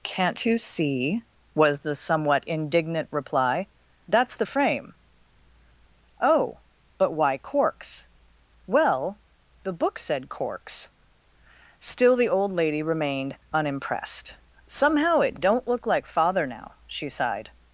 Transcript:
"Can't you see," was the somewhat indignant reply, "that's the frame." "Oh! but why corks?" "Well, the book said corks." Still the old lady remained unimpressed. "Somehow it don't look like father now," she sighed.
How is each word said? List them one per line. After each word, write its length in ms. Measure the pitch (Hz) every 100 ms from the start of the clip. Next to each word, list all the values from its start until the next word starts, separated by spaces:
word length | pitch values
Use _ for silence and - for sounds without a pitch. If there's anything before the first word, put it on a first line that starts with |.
"Can't 400 | - - 180 - 226
you 100 | 226
see," 640 | - - 151 131 131 226 - _ _
was 280 | 151 151 143
the 140 | 156
somewhat 500 | 143 - 160 147 139
indignant 640 | - 160 151 165 160 165 -
reply, 560 | 151 139 143 127 147 202 _ _ _ -
"that's 260 | 220 247
the 140 | - 214
frame." 480 | 277 262 120 - - _ _ _ _ _ _ _ _ _ _ _ _
"Oh! 380 | 247 320 143 - _ _ _ _
but 140 | 175
why 260 | 156 143 135
corks?" 720 | - 285 226 - - - - _ _ _ _ _
"Well, 540 | - 190 285 131 156 208 _ _ _ _
the 80 | 190
book 260 | 170 359 -
said 320 | - 143 131
corks." 640 | - 120 92 - - - _ _ _ _ _ - - - _
Still 360 | - - 247
the 140 | 254 240
old 220 | 190 196
lady 320 | 180 160 151
remained 540 | 156 165 147 139 135 - _
unimpressed. 840 | 156 151 139 - 117 - - - - _ _ -
"Somehow 540 | - 294 302 330 320
it 180 | 139 -
don't 300 | 175 240 240
look 180 | 240 226
like 200 | 160 -
father 380 | - 165 185
now," 300 | 139 110 - - -
she 200 | - 143
sighed. 420 | - 123 104 110 - _